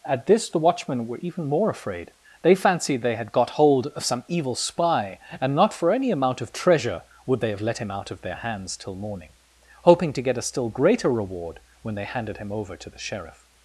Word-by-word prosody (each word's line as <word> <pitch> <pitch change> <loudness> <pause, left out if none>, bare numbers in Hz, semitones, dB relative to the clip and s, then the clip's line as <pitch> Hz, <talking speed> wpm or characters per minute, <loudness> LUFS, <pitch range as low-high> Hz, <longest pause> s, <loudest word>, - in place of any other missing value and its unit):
At 135 0 -2
this 225 +3 +4
the - - -1
watchmen 165 -7 +1
were 120 0 -8
even 175 -4 -6
more 155 +9 +2
afraid. 85 - -7 0.3
They 175 +3 +8
fancied 165 -9 +1
they 120 -2 0
had 110 -3 -8
got 125 +2 +1
hold 145 -2 +6
of - - -9
some 125 0 -1
evil 165 -8 -2
spy, 165 - 0 0.2
and 130 +1 +1
not 205 +6 +5
for 170 - +2
any 255 +2 +1
amount 130 - 0
of - - -9
treasure 150 - +2 0.2
would 130 -2 +1
they 115 - 0
have 100 -1 -7
let 115 +1 -2
him 110 -4 -7
out 100 0 -8
of - - -12
their - - -7
hands 105 -6 -7
till 100 - -11
morning, 100 -5 -11 0.5
hoping 175 -4 +7
to 135 - -3
get 125 -1 0
a - - -5
still 120 +1 -3
greater 180 - +3
reward 95 -8 -5 0.2
when 110 -2 -7
they 100 0 -6
handed 110 -4 -6
him 105 -2 -10
over 105 -1 -7
to - - -14
the - - -24
Sheriff. - - -10
125 Hz, 225 wpm, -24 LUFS, 105-170 Hz, 0.5 s, They